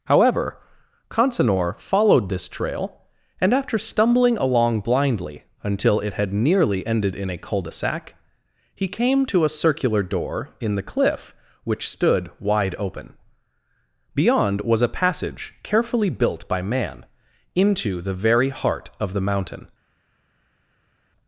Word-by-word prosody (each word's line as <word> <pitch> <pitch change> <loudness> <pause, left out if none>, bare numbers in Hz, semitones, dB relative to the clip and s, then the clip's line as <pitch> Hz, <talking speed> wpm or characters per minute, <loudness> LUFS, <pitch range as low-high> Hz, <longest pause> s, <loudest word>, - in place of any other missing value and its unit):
However, - - +3 0.5
Consinor 105 - +2
followed 200 - +3
this 90 -2 -2
trail, - - -5 0.4
and 185 +5 +3
after 265 -3 +1
stumbling 235 +3 +3
along 120 - +2
blindly 115 - -1 0.2
until 105 +1 +2
it 105 -1 -4
had 105 -1 -2
nearly 115 - +2
ended 110 -4 0
in 100 -1 -5
a 90 - -5
cul 100 +3 -4
de 80 -2 -9
sac, - - -3 0.6
he 195 - -2
came 255 +7 +1
to 185 -11 +2
a - - +3
circular 150 -8 +1
door 90 -1 -5
in 105 -2 -1
the 100 - -3
cliff - - -1 0.3
which - - -1
stood - - +1
wide 105 -2 0
open. 100 -3 -7 1.0
Beyond 100 0 +2
was 115 +1 +1
a 120 - +3
passage 180 -1 -2
carefully 225 -1 +1
built 100 - -2
by 90 0 -1
man 120 +7 -3 0.5
into 180 - +2
the 95 +2 -4
very 115 +7 +3
heart 135 - -3
of 100 -3 -3
the 100 - -1
mountain. 95 -2 -3
115 Hz, 135 wpm, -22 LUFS, -, 1.0 s, However